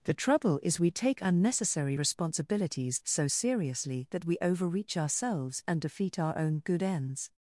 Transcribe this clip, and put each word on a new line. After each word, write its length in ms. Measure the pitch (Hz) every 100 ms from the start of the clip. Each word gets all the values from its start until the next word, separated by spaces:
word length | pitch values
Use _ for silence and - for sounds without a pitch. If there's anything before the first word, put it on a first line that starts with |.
The 120 | -
trouble 440 | 156 - 302 214 143
is 160 | 175 165
we 100 | 170
take 320 | - 254 269
unnecessary 720 | 185 175 208 - 208 165 139
responsibilities 1080 | 139 143 - 165 - 151 208 175 - 127 123
so 240 | - - 143
seriously 800 | - 240 254 147 127 139 127 131
that 160 | 180 170
we 120 | 170
overreach 560 | 175 180 180 185 208 180
ourselves 680 | 151 - 247 175 131 - -
and 140 | 165
defeat 400 | 147 - 196 -
our 180 | 160 -
own 220 | 160 156
good 220 | - 175
ends. 480 | 190 175 131 135 - _ _